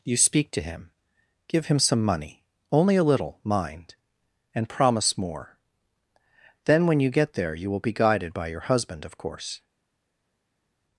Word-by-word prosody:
You 120 -2 -3
speak 150 +4 +5
to - - -4
him. 85 +2 -12 0.6
Give 165 -2 -1
him 150 -3 +3
some 115 -4 +4
money; 85 -8 -4 0.3
only 175 +7 +4
a 185 - +4
little, 145 -5 0
mind! 85 -6 -4 0.6
And 115 -1 -3
promise 120 -6 +2
more. 85 -6 -9 1.1
Then 160 +4 +5
when 155 -3 +3
you 135 -1 +1
get 150 +2 +1
there 80 -2 -4
you 90 +5 -8
will 100 0 -3
be 110 +3 -4
guided 105 -6 +1
by 85 - -7
your 80 0 -9
husband, 115 -7 -2
of - - -17
course. - - -9
110 Hz, 160 wpm, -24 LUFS, 85-145 Hz, 1.1 s, speak